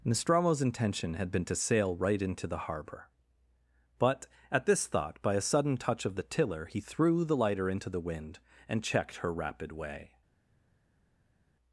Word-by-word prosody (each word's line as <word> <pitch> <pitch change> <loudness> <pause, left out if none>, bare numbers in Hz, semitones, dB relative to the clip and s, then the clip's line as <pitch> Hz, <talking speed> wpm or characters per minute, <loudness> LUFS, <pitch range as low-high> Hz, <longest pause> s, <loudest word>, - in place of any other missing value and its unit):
Nostromo's 165 +6 +4
intention 110 -8 -1
had 90 +3 -4
been 90 -1 -1
to 90 - -2
sail 100 -2 +3
right 95 +3 +1
into 95 -1 -4
the - - -5
harbour; - - -9 0.9
but - - +3 0.3
at - - +2
this - - +5
thought - - -3
by 100 - +1
a 100 - +2
sudden 145 +6 +3
touch 125 -1 -2
of 95 - -2
the 90 - -4
tiller 80 -1 -1
he 105 +4 -6
threw 165 +7 +2
the 155 -1 +2
lighter 100 -6 +1
into 95 0 -3
the 90 -1 -3
wind 80 -2 -8 0.3
and - - -2
checked - - -1
her 85 -1 -2
rapid 80 -1 -6
way. 75 -3 -10
100 Hz, 170 wpm, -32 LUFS, 90-125 Hz, 0.9 s, this